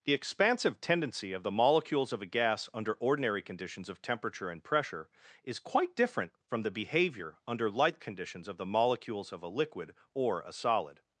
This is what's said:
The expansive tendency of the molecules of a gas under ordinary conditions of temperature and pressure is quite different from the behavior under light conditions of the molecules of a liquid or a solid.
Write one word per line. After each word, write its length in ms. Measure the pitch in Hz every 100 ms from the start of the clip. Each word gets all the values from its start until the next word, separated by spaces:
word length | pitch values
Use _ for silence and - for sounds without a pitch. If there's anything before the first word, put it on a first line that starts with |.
The 100 | -
expansive 680 | 139 - - 208 247 - 117
tendency 500 | - 170 143 - 98
of 120 | 92
the 80 | 95
molecules 600 | 101 123 156 - 147 131
of 120 | 110
a 20 |
gas 420 | 92 117 117 107 -
under 200 | 113 107
ordinary 500 | 107 120 143 123 101
conditions 440 | - 90 92 - 92
of 140 | 92
temperature 480 | - 120 113 - 95
and 140 | 85
pressure 460 | - 151 143 82 78 _ - -
is 160 | - -
quite 360 | - 285 359
different 360 | - 247 - 90 _ _
from 160 | 117
the 80 | 107
behavior 680 | 98 101 160 180 117 80 - -
under 220 | 120 110
light 300 | 107 156 160
conditions 480 | - 95 85 90 85
of 100 | 90
the 80 |
molecules 680 | 95 110 123 123 - 104 95
of 120 | 90
a 40 | 87
liquid 460 | 110 156 92 82 - _
or 260 | 135 127 87
a 100 | -
solid. 500 | - 123 110 76 69 _ _